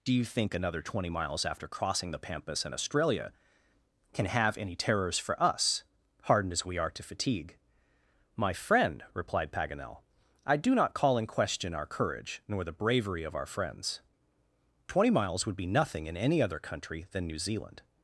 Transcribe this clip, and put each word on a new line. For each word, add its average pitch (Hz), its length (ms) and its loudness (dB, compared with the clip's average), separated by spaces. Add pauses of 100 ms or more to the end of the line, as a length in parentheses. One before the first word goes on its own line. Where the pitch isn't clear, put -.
do 131 100 2
you 123 100 4
think 107 320 0
another 85 260 0
twenty 90 280 -4
miles 80 360 -2
after 76 220 -4
crossing 95 440 -2
the 76 80 -6
Pampas 76 460 -6
and 69 80 -6
Australia, 139 600 0 (840)
can 101 120 0
have 110 320 2
any 95 180 -6
terrors 95 420 0
for - 240 -2
us, - 420 2 (400)
hardened 101 280 4
as - 140 -2
we 90 120 -4
are 82 120 0
to - 140 -12
fatigue?" 87 540 -4 (800)
"My 95 160 2
friend," 131 500 2 (100)
replied 82 380 -2
Paganel, 71 480 -6 (460)
"I 143 100 4
do 233 180 2
not 214 200 2
call 131 240 4
in 110 80 0
question 98 480 -2
our 76 120 -4
courage 71 640 -4
nor 98 160 -2
the 85 80 -4
bravery 104 520 0
of 78 120 -6
our 67 100 -2
friends. - 540 -6 (880)
Twenty 214 220 6
miles 98 360 4
would 95 120 -2
be 92 80 -4
nothing 92 400 2
in 82 100 -6
any 139 260 4
other 82 180 0
country 82 520 -8
than 90 140 -2
New 78 120 -4
Zealand. 98 440 -6 (220)